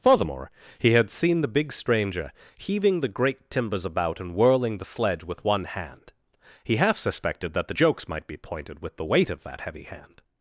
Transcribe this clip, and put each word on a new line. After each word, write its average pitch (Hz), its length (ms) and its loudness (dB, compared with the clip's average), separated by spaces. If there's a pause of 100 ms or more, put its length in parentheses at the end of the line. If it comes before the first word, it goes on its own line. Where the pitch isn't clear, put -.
Furthermore, 82 480 2 (300)
he 117 140 4
had 117 180 4
seen 170 300 2
the 147 60 0
big 135 240 0
stranger 98 640 0 (240)
heaving 196 440 0
the 139 60 0
great 127 440 -2
timbers 104 340 -2
about 85 340 -2
and 87 140 -8
whirling 117 460 4
the - 60 -10
sledge 95 420 -2
with 85 180 -8
one 101 220 0
hand; - 480 -12 (500)
he 113 140 0
half 196 200 2
suspected 85 560 -4
that 87 140 -2
the - 60 -8
jokes - 360 2
might 78 200 -8
be 76 100 -12
pointed 73 460 -12
with - 140 -10
the 82 80 -4
weight 131 260 2
of 76 100 -8
that 67 200 -14
heavy 76 240 -12
hand. - 360 -18 (200)